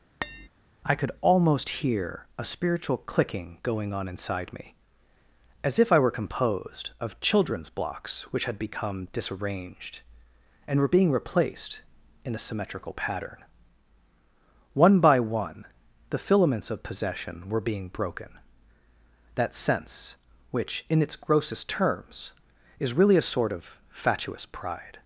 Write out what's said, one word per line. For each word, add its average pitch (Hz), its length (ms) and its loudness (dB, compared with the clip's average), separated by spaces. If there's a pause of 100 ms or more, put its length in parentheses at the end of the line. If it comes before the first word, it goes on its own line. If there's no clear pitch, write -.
(840)
I 143 100 2
could - 160 -4 (100)
almost 170 580 4
hear 101 460 -4 (120)
a 117 60 -6
spiritual 170 540 -2
clicking 85 640 -4
going 107 320 -2
on 98 120 -4
inside 92 460 -4
me, - 240 -16 (880)
as 147 160 2
if 226 140 6
I 156 60 8
were 127 120 4
composed - 880 -4
of 113 220 -8
children's 123 480 0
blocks - 640 -8
which 127 140 -2
had 113 120 -6
become 101 540 -6
disarranged 98 880 -6 (680)
and 143 140 0
were 139 80 2
being 180 240 6
replaced - 720 -2 (420)
in 120 100 -4
a 110 40 -6
symmetrical - 560 -6
pattern. - 500 -8 (1300)
One 185 240 8
by 151 220 8
one, 107 460 -4 (440)
the 131 80 -2
filaments 165 500 4
of 107 140 -4
possession 92 680 -6
were 110 120 0
being 98 280 -4
broken 92 400 -6 (1040)
that 120 200 -2
sense - 640 -2 (340)
which - 400 -4
in 160 100 6
its - 160 -2
grossest - 500 0
terms - 680 -2 (460)
is 131 140 -2
really 190 240 6
a 156 60 6
sort 113 280 2
of - 280 -10 (100)
fatuous - 560 -2
pride. - 600 -10